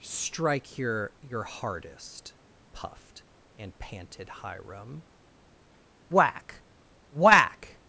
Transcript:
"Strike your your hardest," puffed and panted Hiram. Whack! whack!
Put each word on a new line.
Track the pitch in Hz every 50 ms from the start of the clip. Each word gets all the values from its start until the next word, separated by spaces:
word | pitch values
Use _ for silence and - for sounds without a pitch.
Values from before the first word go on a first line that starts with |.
"Strike | - - - - - - - - 165 151 143 139 - - - -
your | 131 120 110 107 104 - - -
your | - 135 123 113
hardest," | 101 - - - - 110 92 82 - 85 - - - - - - - - - - - - - - - -
puffed | - - - - - - - - - - - - - - - - -
and | - 107 95 - -
panted | - - 113 95 87 85 - - 95 -
Hiram. | - - - 98 92 92 85 - 95 101 104 117 139 160 160 - - - - - - - - - - - - - - - - - - - - -
Whack! | 170 190 160 120 - - - - - - - - - - - - - - - -
whack! | 139 147 175 214 214 180 139 - - - - - - - -